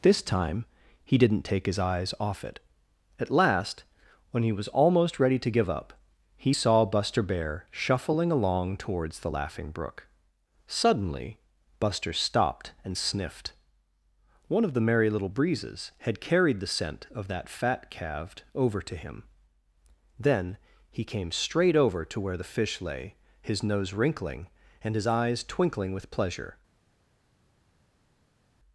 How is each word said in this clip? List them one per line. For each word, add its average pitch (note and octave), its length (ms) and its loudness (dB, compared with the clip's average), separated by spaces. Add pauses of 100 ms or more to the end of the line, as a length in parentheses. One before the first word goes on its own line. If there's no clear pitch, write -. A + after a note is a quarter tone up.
This G3+ 200 6
time F#2 440 -2 (380)
he - 140 2
didn't A2 260 6
take - 240 -2
his F#2 120 -2
eyes F#2 400 0
off G#2 240 -2
it. - 160 -10 (600)
At - 100 -4
last, B2+ 540 2 (480)
when A#2+ 120 0
he A2+ 80 2
was G#2 180 -4
almost E3+ 500 4
ready C3 200 4
to B2 120 0
give A2 180 2
up, D2+ 240 -4 (440)
he - 160 2
saw A2 340 4
Buster G#2 380 0
Bear E2 480 -4
shuffling D#3 600 0
along F#2 460 2
towards E2+ 440 -4
the E2+ 100 -4
Laughing D2 420 -6
Brook. - 380 -10 (580)
Suddenly G2+ 760 0 (380)
Buster G2+ 340 0
stopped - 600 0 (120)
and F#2 140 -4
sniffed. - 560 -6 (920)
One G#3+ 180 2
of D#3+ 80 -2
the B2 80 2
Merry A2+ 280 4
Little G2+ 200 0
Breezes B2 720 -2
had - 220 -4
carried E3 380 2
the - 80 -6
scent - 460 -6
of G2 160 -8
that F2+ 200 -6
fat - 400 -2
calved D#2 540 -10 (100)
over A#2 280 0
to - 160 -10
him. C2 260 -12 (960)
Then A2 380 2 (340)
he A2+ 140 -4
came F#2 260 -4
straight E3+ 440 2
over F#2+ 300 4
to - 160 -6
where F#2 160 -2
the E2+ 60 -8
fish - 380 -4
lay, D#2 340 -8 (260)
his - 220 -4
nose G2+ 300 -2
wrinkling, G2 560 -2 (340)
and A2 140 -2
his G#2 100 -2
eyes A#2+ 380 0
twinkling A2 480 -2
with F#2+ 180 -8
pleasure. F2 460 -4 (2250)